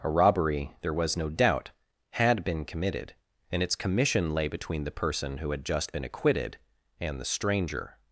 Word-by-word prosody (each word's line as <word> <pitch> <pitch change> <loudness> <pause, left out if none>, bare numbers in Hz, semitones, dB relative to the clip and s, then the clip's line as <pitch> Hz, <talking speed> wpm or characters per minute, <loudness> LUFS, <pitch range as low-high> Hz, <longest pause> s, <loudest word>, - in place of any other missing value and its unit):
A - - 0
robbery, 75 -3 +4
there 80 - -2
was 80 0 +1
no 80 -3 -2
doubt, 80 - +3 0.4
had 120 -1 +4
been 80 -4 -2
committed, 90 +3 -4 0.4
and 90 - 0
its 90 0 +2
commission 95 - +2
lay 80 -1 +1
between 85 -2 -5
the 75 - -5
person 70 -2 -3
who 75 -2 -4
had 70 -2 -4
just - - -2
been - - -4
acquitted - - 0 0.4
and 70 -4 -4
the - - -8
stranger. 100 -5 -1
80 Hz, 175 wpm, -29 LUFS, 75-95 Hz, 0.4 s, robbery